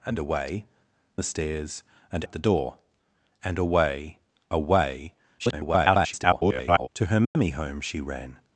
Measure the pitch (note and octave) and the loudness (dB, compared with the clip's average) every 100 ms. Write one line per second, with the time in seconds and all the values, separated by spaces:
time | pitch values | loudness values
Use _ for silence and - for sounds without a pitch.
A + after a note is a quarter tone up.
0 | - D#2 D2 D2+ C#2 G2 G#2+ _ _ _ | -4 -4 -2 -2 -2 -8 -10 _ _ _
1 | _ - - - D#2 D#2 D2+ - _ _ | _ -8 -6 -4 -4 -4 -8 -12 _ _
2 | _ F2 - E2 G#2+ F2 B1 - _ _ | _ -8 -6 -2 2 2 0 -10 _ _
3 | _ _ _ _ F#2 F2+ F2 F2 D#2 C#2 | _ _ _ _ -6 -2 2 4 4 0
4 | D#2 - _ _ _ E2 D2+ F#2+ C#2+ C2 | -10 -16 _ _ _ -2 2 2 2 -4
5 | D#2 _ _ _ A#2+ D2+ D2+ F2 E2 F#2+ | -14 _ _ _ -4 -4 0 4 4 4
6 | D#2+ - F#2 - - - B1+ - - - | 2 2 2 4 2 0 2 0 0 -4
7 | F#2 A2 A#2 E3 F#2 C#2+ D2 C#2+ - D#2+ | 2 2 2 2 0 0 -6 -6 -6 -6
8 | C#2 C2 B1+ C2 _ | -6 -8 -10 -16 _